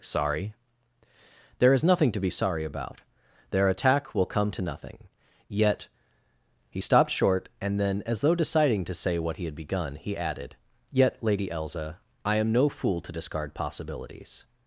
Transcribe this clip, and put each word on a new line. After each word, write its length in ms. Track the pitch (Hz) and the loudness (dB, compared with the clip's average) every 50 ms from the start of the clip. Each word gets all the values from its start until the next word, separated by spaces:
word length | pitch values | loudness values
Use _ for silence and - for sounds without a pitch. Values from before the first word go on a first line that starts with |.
"Sorry? 540 | - - - 80 73 73 73 78 95 107 - _ _ _ _ _ _ _ _ _ _ _ _ _ - - _ - _ _ _ _ | -8 -2 -2 0 0 0 -2 -2 -4 -6 -10 _ _ _ _ _ _ _ _ _ _ _ _ _ -20 -20 _ -20 _ _ _ _
There 140 | 127 127 135 | 6 6 6
is 100 | 127 147 | 6 6
nothing 280 | 175 180 - 156 123 | 4 4 4 4 2
to 80 | - 104 | 2 0
be 100 | 92 90 | -2 0
sorry 360 | - - 113 95 87 80 78 | 0 0 0 0 0 -2 -4
about. 360 | 78 73 78 64 - - - _ _ _ _ _ _ _ _ _ _ | -4 -4 -6 -6 -8 -10 -18 _ _ _ _ _ _ _ _ _ _
Their 180 | - 95 98 95 | 2 2 4 4
attack 440 | 95 - - 131 135 143 - - - | 2 4 4 4 4 2 0 -2 0
will 120 | 104 92 | 0 0
come 260 | - - 107 104 104 | 2 2 0 0 0
to 100 | 95 - | -2 -4
nothing... 480 | 95 82 71 - - - - - - - _ _ _ _ _ _ _ _ | -4 -4 -6 -8 -12 -14 -14 -16 -20 -20 _ _ _ _ _ _ _ _
yet" 400 | - 104 107 104 104 - - _ _ _ _ _ _ _ _ _ _ _ _ _ _ _ _ _ | 0 2 2 2 2 -2 -8 _ _ _ _ _ _ _ _ _ _ _ _ _ _ _ _ _
He 100 | _ 95 | _ -6
stopped 320 | - - 127 127 - 127 | 0 4 4 4 4 4
short, 380 | - - 117 98 92 92 - - _ _ | 0 0 2 2 2 0 -4 -8 _ _
and 200 | 95 101 101 101 | -4 -4 0 0
then 220 | 101 101 98 101 - | 0 0 0 -2 -2
as 140 | - 117 107 | -4 -4 0
though 140 | - 151 175 | 2 2 2
deciding 500 | 165 139 - - 160 151 139 113 98 87 | 2 0 0 2 2 4 4 2 0 0
to 100 | - 90 | -4 -4
say 240 | - - 95 87 85 | -2 -2 0 0 0
what 200 | 82 82 82 - | -2 -2 -4 -4
he 80 | 90 | -6
had 80 | 82 73 | -6 -6
begun, 420 | 73 76 - 95 92 82 69 69 | -8 -6 -4 -2 -2 -2 -4 -6
he 200 | 71 - 104 98 | -8 -6 -6 -6
added: 400 | 85 85 80 76 - 67 64 - _ _ _ _ _ _ _ | -4 -4 -4 -4 -6 -10 -14 -14 _ _ _ _ _ _ _
"Yet, 240 | - 127 127 123 - - | 2 4 4 4 2 -2
Lady 260 | - 110 104 98 101 90 | 0 0 0 0 -2 -4
Elza, 480 | 82 82 80 78 - 85 78 78 82 - _ _ _ _ _ | -4 -6 -6 -6 -6 -6 -6 -8 -10 -12 _ _ _ _ _
I 120 | 104 107 | 0 0
am 160 | 107 107 110 | 2 2 2
no 160 | 110 120 139 147 | 2 2 2 2
fool 320 | - - - 117 90 87 | 0 -2 -2 -2 -2 -2
to 120 | - - | -4 -6
discard 420 | 80 82 - - - 78 76 76 - | -8 -8 -8 -6 -6 -6 -6 -6 -6
possibilities. 920 | - 80 76 - - 82 76 76 65 64 - - - - - - - - _ _ _ _ | -6 -6 -6 -4 -8 -8 -8 -8 -8 -10 -12 -14 -16 -16 -14 -16 -16 -16 _ _ _ _